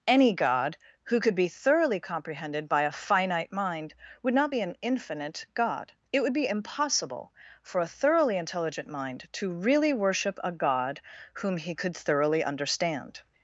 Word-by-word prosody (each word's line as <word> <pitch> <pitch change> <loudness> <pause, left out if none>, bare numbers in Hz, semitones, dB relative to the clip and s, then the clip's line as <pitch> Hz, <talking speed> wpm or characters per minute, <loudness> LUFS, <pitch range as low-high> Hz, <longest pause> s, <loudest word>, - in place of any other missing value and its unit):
Any 255 -2 +8
god 140 -2 +1 0.3
who 240 0 +2
could 225 -3 +3
be 180 0 +3
thoroughly 275 - +3
comprehended 155 -3 -6
by 150 - +3
a 145 0 +1
finite 185 -2 +1
mind 175 -6 -4 0.3
would 260 0 +2
not 285 +3 +4
be 255 -5 -1
an 180 -3 -5
infinite 160 - -4
God. 235 -1 -1 0.2
It 270 - +4
would - - +1
be 285 0 +1
impossible 255 +8 -1 0.3
for 180 - -2
a 170 - -1
thoroughly 285 - +3
intelligent 165 -3 -4
mind 135 -3 -8
to 195 -3 -3
really 270 - +3
worship 195 -5 +1
a 180 - -3
god 135 -3 0 0.3
whom 190 -3 -3
he 170 +1 -6
could 180 0 -4
thoroughly 150 +2 +2
understand. 145 +1 -2
180 Hz, 160 wpm, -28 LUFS, 155-235 Hz, 0.3 s, Any